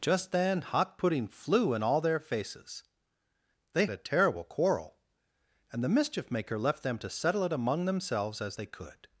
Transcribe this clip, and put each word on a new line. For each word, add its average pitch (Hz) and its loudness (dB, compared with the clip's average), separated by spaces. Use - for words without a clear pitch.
Just 180 0
then 185 0
hot - 0
pudding 156 0
flew 190 0
in 107 0
all 135 4
their 160 2
faces; - -6
they 190 2
a 101 -6
terrible 143 2
quarrel, 147 0
and 117 -2
the 127 0
Mischief 175 0
Maker 110 -2
left 131 0
them 120 -2
to 98 -8
settle 190 0
it 170 0
among 143 0
themselves 110 -2
as 101 -4
they 104 -8
could. - -16